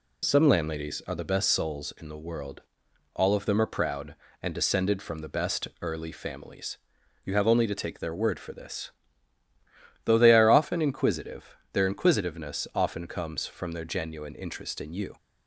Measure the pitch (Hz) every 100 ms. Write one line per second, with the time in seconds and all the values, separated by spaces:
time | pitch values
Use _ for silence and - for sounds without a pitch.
0 | _ _ - 143 156 92 78 76 73 -
1 | - 85 82 90 - - 82 71 73 -
2 | 78 78 80 80 69 67 _ _ _ _
3 | _ - 95 101 - 101 110 - 78 71
4 | 73 - - _ 92 80 - 98 95 98
5 | - 80 76 80 87 - - _ 85 80
6 | 82 80 82 69 - - - - _ _
7 | _ _ - 98 101 117 113 101 85 -
8 | 85 85 110 87 - - - - - _
9 | _ _ _ _ _ _ _ _ - _
10 | - 113 117 113 110 131 - 175 151 -
11 | 123 80 - 69 - - _ 101 95 98
12 | 185 123 87 78 73 - - 104 92 85
13 | 85 - 82 80 - - 87 82 80 92
14 | 80 78 76 - 87 - - - 76 87
15 | 92 - _ _